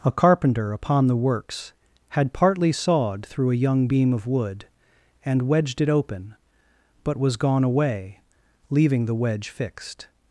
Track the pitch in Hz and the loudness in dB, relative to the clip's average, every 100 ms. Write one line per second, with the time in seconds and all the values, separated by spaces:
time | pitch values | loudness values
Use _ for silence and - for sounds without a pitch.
0 | 135 - 175 180 143 117 104 104 - 143 | 0 4 4 4 2 0 -4 -6 -2 2
1 | 131 123 127 113 - - - _ _ _ | 2 2 0 -2 -6 -16 -16 _ _ _
2 | _ - 135 - 185 185 170 147 - 165 | _ -2 -2 2 2 4 0 0 0 2
3 | 113 101 110 - 127 123 135 135 127 135 | 0 -4 -10 -2 0 0 0 2 2 2
4 | 131 117 110 131 107 98 - _ _ _ | 2 0 -2 -4 -4 -8 -16 _ _ _
5 | _ _ 143 131 127 156 147 123 151 151 | _ _ -2 -2 2 0 0 -2 2 2
6 | 139 95 101 110 _ _ _ _ _ _ | 0 -10 -14 -20 _ _ _ _ _ _
7 | - 143 135 120 135 135 127 127 147 104 | -6 -2 -2 0 0 2 2 2 0 -4
8 | 95 101 _ _ _ _ _ 139 156 131 | -10 -18 _ _ _ _ _ 2 2 2
9 | 113 113 120 107 104 - 113 - - - | 0 -2 -2 -2 -8 -10 -10 -10 -18 -18
10 | - _ _ | -20 _ _